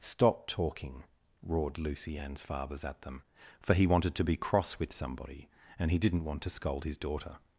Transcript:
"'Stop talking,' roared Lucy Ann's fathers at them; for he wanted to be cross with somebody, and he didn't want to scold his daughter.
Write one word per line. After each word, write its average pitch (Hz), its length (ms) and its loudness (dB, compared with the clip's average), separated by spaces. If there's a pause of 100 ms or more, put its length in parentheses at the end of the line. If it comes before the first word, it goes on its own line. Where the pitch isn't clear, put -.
"'Stop - 460 4
talking,' 71 560 -4 (400)
roared 78 340 -2
Lucy 78 400 -4
Ann's 71 260 -8
fathers 69 440 -6
at 69 160 -8
them; 65 220 -14 (360)
for - 140 2
he 92 120 8
wanted 87 300 4
to 90 80 2
be 82 140 2
cross - 420 0
with - 140 -4
somebody, 65 560 -8 (280)
and 85 140 2
he 87 60 4
didn't 85 260 4
want 73 200 -4
to 92 60 -4
scold 73 360 -4
his 76 120 -4
daughter. 76 420 -6 (180)